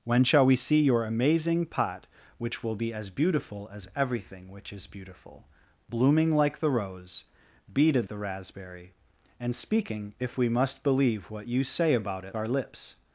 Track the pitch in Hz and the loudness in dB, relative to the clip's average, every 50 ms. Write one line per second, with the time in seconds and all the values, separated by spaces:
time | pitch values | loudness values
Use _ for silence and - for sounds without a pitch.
0 | _ 120 120 123 127 - - 147 131 135 131 - - - 151 156 151 139 120 117 | _ 4 4 4 6 6 6 6 8 6 4 4 4 2 4 4 4 4 4 2
1 | 113 110 113 113 123 147 160 165 156 165 165 170 170 - - - 117 95 90 95 | 2 0 0 2 2 2 2 2 2 0 0 0 -2 -2 -2 -2 -2 -2 -2 -10
2 | - _ _ - - - _ _ 117 120 - - - 113 113 101 117 113 113 110 | -14 _ _ -20 -20 -20 _ _ -6 -6 -6 -4 -4 -4 -2 -2 -4 -4 -4 -6
3 | 107 98 87 127 151 185 175 151 - - 104 101 101 - 101 104 90 - - 143 | -8 -8 -2 0 0 2 0 0 -4 -6 -12 -12 -10 -10 -12 -12 -14 -8 -2 -2
4 | 139 123 123 113 95 - 95 92 92 92 98 98 - - 107 98 - - - 101 | 0 0 0 -4 -6 -10 -16 -16 -16 -16 -16 -14 -14 -12 -12 -12 -12 -12 -12 -14
5 | 92 92 90 - - - 69 - - _ _ _ _ _ _ _ _ - 123 117 | -14 -14 -18 -18 -20 -20 -20 -20 -20 _ _ _ _ _ _ _ _ -6 0 2
6 | 127 139 147 160 160 160 156 151 147 147 - - - 151 135 117 101 95 92 92 | 4 4 4 4 4 4 4 4 2 2 0 -2 -2 0 0 0 -2 -4 -10 -12
7 | 90 90 - - - _ _ _ _ _ _ _ _ - 95 131 151 160 147 127 | -14 -12 -12 -12 -12 _ _ _ _ _ _ _ _ -4 0 4 4 4 4 2
8 | 107 - 113 104 104 98 95 95 95 - - 104 95 92 90 90 90 90 _ _ | 0 0 -6 -6 -4 -6 -6 -6 -8 -12 -12 -12 -14 -14 -14 -16 -18 -20 _ _
9 | _ _ _ _ _ _ _ _ 120 123 120 - - - 214 226 214 - 110 107 | _ _ _ _ _ _ _ _ -4 -2 -2 -2 -2 0 0 0 0 -2 -6 -6
10 | 104 104 - _ 127 120 - - 123 117 117 120 131 135 - - _ 143 135 135 | -6 -8 -6 _ -6 -4 0 0 0 2 4 2 2 0 -2 -2 _ 0 2 4
11 | 139 123 110 101 90 - 107 87 85 120 120 127 135 - - - 165 160 135 113 | 2 2 2 -2 -6 -10 -10 -10 -6 -2 -2 -2 -2 -2 -2 0 2 2 2 2
12 | 95 101 95 95 95 95 - 110 110 110 127 139 117 - - - - - - _ | 0 -4 -6 -6 -8 -8 -6 -4 -2 -2 -2 -2 -4 -6 -12 -14 -14 -14 -16 _
13 | _ _ | _ _